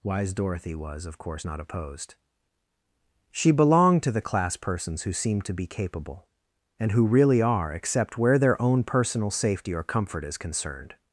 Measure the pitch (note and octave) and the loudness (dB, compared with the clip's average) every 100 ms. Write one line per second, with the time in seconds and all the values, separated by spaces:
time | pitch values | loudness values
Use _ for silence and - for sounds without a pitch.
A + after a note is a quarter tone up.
0 | G2+ F#2+ G2 G2 G2 F2 E2+ D#2+ D#2 D2+ | -2 -2 -2 -2 -2 -4 -6 -8 -8 -8
1 | E2 D2+ F2 D#2 E2+ D#2 D2+ F#2+ D2+ C#2+ | -10 -10 -10 -8 -8 -8 -8 -8 -8 -12
2 | - - _ _ _ _ _ _ _ _ | -16 -18 _ _ _ _ _ _ _ _
3 | _ _ _ - D#3+ D3+ D3 E3 F3+ F3 | _ _ _ 0 2 6 6 6 6 4
4 | C#3+ A2 - G2+ F2+ - - F2+ - D#2+ | 2 -2 -2 -2 -2 -4 -6 -6 -6 -6
5 | G2 F2+ A2+ G#2 - F#2 F2+ - F#2+ E2+ | -6 -4 -2 -2 -2 -6 -6 -6 -6 -6
6 | D2+ D#2+ _ _ _ _ _ _ A2 A2 | -10 -14 _ _ _ _ _ _ 0 4
7 | A2+ B2 C#3+ B2 A2+ A2 D#2+ E2 - B2+ | 6 6 6 4 4 0 -2 -6 -4 -2
8 | G#2+ - A#2+ C#3 C3 A2+ B2 B2+ A#2 B2+ | -2 0 4 6 4 4 2 2 2 0
9 | A#2 A#2+ G#2 - A2+ G2 - E2+ - A2+ | 0 -2 -2 0 0 0 -4 -6 -2 -4
10 | G2+ E2 D2 - E2 D2+ D#2 C2+ C2 - | -2 -6 -8 -10 -8 -6 -8 -10 -16 -20
11 | _ | _